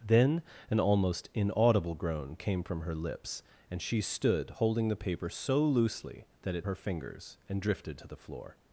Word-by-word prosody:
Then 125 +9 +6 0.3
an 110 - +3
almost 95 -4 +3
inaudible 105 -4 +4
groan 75 -4 -4
came 90 0 -2
from 85 -1 -5
her 80 0 -4
lips 80 +1 -6 0.3
and 90 -1 -6
she 110 +4 0
stood 95 - +1
holding 110 0 +1
the 110 - +1
paper 90 -4 -4
so 140 - +1
loosely 120 -7 +1 0.2
that 90 - -3
it 85 +4 -5
her 95 -2 -2
fingers 85 -7 -7
and 100 0 -2
drifted 105 0 -2
to - - -15
the - - -12
floor. - - -13
100 Hz, 180 wpm, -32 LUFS, 85-110 Hz, 0.3 s, Then